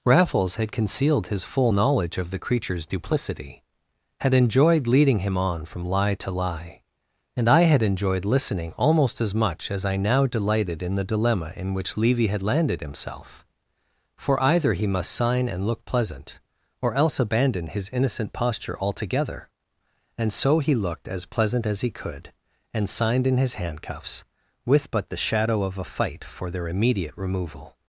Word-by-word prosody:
Raffles 125 - +4
had 110 -1 -3
concealed 130 +5 +2
his 100 -4 +1
full 125 0 +1
knowledge 100 -4 +1
of 90 -1 -4
the 95 - -5
creature's 90 -10 -3
duplicity, 70 -3 -4 0.6
had 135 - +1
enjoyed 130 +4 +4
leading 130 -2 +4
him 95 0 -3
on 90 -4 -2
from 90 +1 -9
lie 100 +2 +1
to 95 - -6
lie, 90 -2 -6 0.5
and 120 -1 +1
I 165 +6 +7
had 155 -8 +5
enjoyed 95 -2 0
listening 100 -8 0
almost 150 -6 +2
as 105 -3 -2
much 110 -7 -1
as 100 0 -3
I 95 0 -1
now 120 +8 +2
delighted 105 - -2
in 90 +2 -3
the 95 -1 -4
dilemma 110 -7 -1
in 95 0 -5
which 95 -1 -2
Levy 115 +1 +2
had 100 -1 -3
landed 140 - 0
himself; 75 -1 -4 0.7
for 135 -1 0
either 145 -4 +3
he 105 +5 -2
must 95 -3 +2
sign 125 +1 +3
and 95 -1 -5
look 115 0 -3
pleasant, 110 - -3 0.4
or - - 0
else 150 +3 +3
abandon 115 -7 0
his 100 +1 -4
innocent 125 -3 -1
posture 120 -2 -3
altogether; 110 +8 -3 0.7
and 115 -1 -1
so 140 +9 +4
he 150 -1 +1
looked 95 -9 -4
as 90 -1 -4
pleasant 115 +5 -1
as 105 -2 -1
he 125 - -1
could, - - -11 0.4
and 105 -3 -1
signed 120 +4 +5
in 130 -1 +2
his 130 -2 +2
handcuffs, 85 -8 -4 0.4
with 140 +3 +2
but 105 -3 -3
the 95 - -8
shadow 110 +3 +1
of 95 0 -5
a 95 - -5
fight - - -5
for 90 - -9
their 85 -1 -5
immediate 95 -2 -1
removal. 90 -7 -7
105 Hz, 170 wpm, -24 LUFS, 95-125 Hz, 0.7 s, I